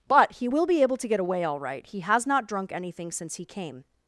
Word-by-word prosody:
But - - +7
he 245 - -5
will 300 +8 +2
be 340 -6 +4
able 260 0 +4
to 245 -1 -6
get 215 -3 +2
away 180 -1 -1
all 145 -2 -2
right 135 -1 -8
he 200 - -10
has 220 +7 +2
not 275 -5 +2
drunk 195 -2 -5
anything 175 -1 -8
since 165 -2 -6
he 180 - -10
came." 150 -9 -12
195 Hz, 265 wpm, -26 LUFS, 170-245 Hz, -, But